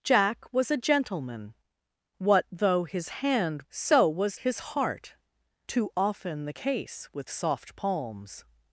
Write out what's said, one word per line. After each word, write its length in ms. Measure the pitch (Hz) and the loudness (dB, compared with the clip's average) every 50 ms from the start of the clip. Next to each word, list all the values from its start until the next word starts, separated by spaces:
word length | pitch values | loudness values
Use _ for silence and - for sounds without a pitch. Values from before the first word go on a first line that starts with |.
| _ | _
Jack 480 | - 262 214 196 202 233 - - - | 4 4 4 4 2 -2 -6 -14 -2
was 200 | - 247 254 - | 0 0 2 2
a 60 | 302 | -2
gentleman. 760 | 254 - - 294 285 262 - 202 160 131 123 120 110 107 104 - _ _ _ _ _ _ _ _ _ _ _ _ | -2 2 2 2 2 2 -2 -4 -4 -4 -6 -8 -8 -10 -12 -16 _ _ _ _ _ _ _ _ _ _ _ _
What 280 | _ 185 202 202 185 - _ | _ 4 4 4 4 4 _
though 320 | - 165 214 190 180 180 175 | -4 0 2 4 4 2 0
his 260 | - - 180 170 - | 0 -4 -6 -6 -6
hand 540 | - - 269 277 269 233 185 160 156 143 - _ | -8 -4 0 0 2 2 2 0 -2 -4 -8 _
so 400 | - - - - 320 269 208 160 | -12 -10 2 4 6 6 6 4
was 300 | 156 170 202 208 - | 4 0 -2 -2 -2
his 240 | - - 254 247 - | -2 -2 -2 -2 -2
heart, 560 | - - - 285 247 160 104 - - - - _ _ _ _ _ _ _ _ _ _ | -10 -6 -2 -2 -2 -2 -2 -6 -12 -20 -20 _ _ _ _ _ _ _ _ _ _
too 240 | - - 254 214 - _ | -2 0 0 0 0 _
often 480 | 175 196 208 202 - - 180 156 147 147 | 0 0 0 0 -4 -6 -6 -6 -4 -4
the 80 | 147 | -6
case 580 | 151 - - 269 277 190 127 - - - - - _ | -8 -4 -2 -2 -2 -2 -4 -8 -12 -16 -16 -10 _
with 160 | 143 135 - | -10 -8 -8
soft 460 | - - - 160 143 - - - - | -8 -2 0 0 0 -2 -4 -20 -12
palms. 680 | - - 196 190 160 131 113 107 101 101 98 - - - _ _ _ _ _ | -6 -4 -2 -2 -2 -4 -6 -8 -10 -12 -14 -16 -20 -20 _ _ _ _ _